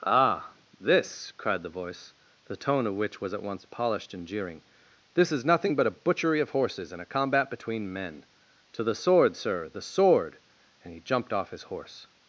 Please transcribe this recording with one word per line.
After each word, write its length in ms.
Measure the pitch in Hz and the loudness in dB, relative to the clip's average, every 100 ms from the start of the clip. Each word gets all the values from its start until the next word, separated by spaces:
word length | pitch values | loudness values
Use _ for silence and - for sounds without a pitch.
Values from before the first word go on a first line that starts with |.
"Ah! 500 | - 120 131 82 - _ _ _ | 4 4 4 2 -6 _ _ _
this," 520 | 101 82 - - - | 2 2 2 -12 -16
cried 300 | - 110 92 | -6 -2 -2
the 60 | 85 | -4
voice, 440 | 87 87 90 - _ _ _ | -8 -8 -10 -18 _ _ _
the 100 | _ | _
tone 320 | 101 - 139 113 | -6 0 2 0
of 80 | |
which 260 | 98 104 - | 0 -4 -4
was 120 | 98 | -6
at 100 | 98 | -6
once 220 | 101 95 | -6 -8
polished 480 | - - 120 101 - | -10 -4 -2 -2 -6
and 140 | 92 87 | -12 -8
jeering, 340 | 104 92 80 _ _ _ _ _ | -6 -6 -10 _ _ _ _ _
"this 180 | - 175 | 2 2
is 140 | 143 | 2
nothing 300 | 131 170 170 | 2 2 2
but 120 | 143 117 | 2 2
a 40 | |
butchery 480 | - 165 175 165 151 | 2 -2 0 2 0
of 120 | 143 | 0
horses 400 | 139 123 - 85 | 0 -2 -4 -10
and 100 | 87 | -10
a 40 | |
combat 440 | 90 135 135 139 131 | -4 -2 2 2 0
between 440 | 117 - 113 98 | -6 -6 -6 -6
men. 320 | 95 92 76 - _ _ _ _ | -6 -8 -12 -20 _ _ _ _
To 100 | - | -4
the 100 | 113 | -2
sword, 420 | 107 - 180 127 - | 0 4 6 6 2
sir! 320 | 113 90 80 | -4 -4 -6
the 140 | 101 | -12
sword!" 560 | - - 190 135 82 - _ _ _ _ | -6 4 6 6 2 -12 _ _ _ _
And 100 | 87 | -18
he 60 | 82 | -16
jumped 320 | - 127 - | -2 -2 0
off 180 | 104 90 | -4 -4
his 140 | 85 | -12
horse. 440 | - 90 - - - _ | -10 -12 -12 -20 -20 _